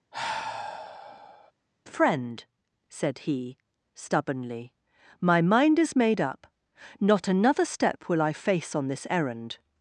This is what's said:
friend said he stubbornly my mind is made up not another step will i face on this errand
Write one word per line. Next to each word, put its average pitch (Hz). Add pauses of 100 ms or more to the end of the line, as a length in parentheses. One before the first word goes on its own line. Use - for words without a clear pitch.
(1900)
friend 127 (460)
said 143
he 127 (380)
stubbornly 123 (480)
my 175
mind 262
is 320
made 220
up 139 (540)
not 196
another 220
step -
will 165
i 156
face 180
on 139
this 135
errand 120 (220)